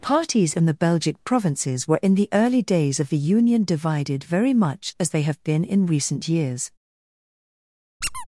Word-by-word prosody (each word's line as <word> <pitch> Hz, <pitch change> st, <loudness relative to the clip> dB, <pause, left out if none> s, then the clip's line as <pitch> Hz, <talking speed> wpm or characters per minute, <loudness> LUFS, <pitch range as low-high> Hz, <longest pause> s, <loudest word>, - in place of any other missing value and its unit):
Parties 255 Hz, -, +1 dB
in 170 Hz, -2 st, +3 dB
the 160 Hz, -, +2 dB
Belgic 165 Hz, 0 st, -1 dB
provinces 145 Hz, -, -1 dB
were 160 Hz, 0 st, +2 dB
in 195 Hz, -1 st, +4 dB
the 205 Hz, +1 st, +2 dB
early 240 Hz, +4 st, +3 dB
days 160 Hz, -8 st, 0 dB
of 150 Hz, -3 st, -2 dB
the 155 Hz, 0 st, -1 dB
Union 235 Hz, +2 st, +4 dB
divided 150 Hz, -6 st, -2 dB
very 185 Hz, -, +1 dB
much 205 Hz, -, -1 dB
as 180 Hz, -4 st, -1 dB
they 160 Hz, -, 0 dB
have 150 Hz, -1 st, -3 dB
been 155 Hz, +1 st, 0 dB
in 195 Hz, 0 st, +1 dB
recent 150 Hz, -2 st, -1 dB
years. 145 Hz, -6 st, -2 dB
165 Hz, 165 wpm, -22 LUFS, 150-205 Hz, -, in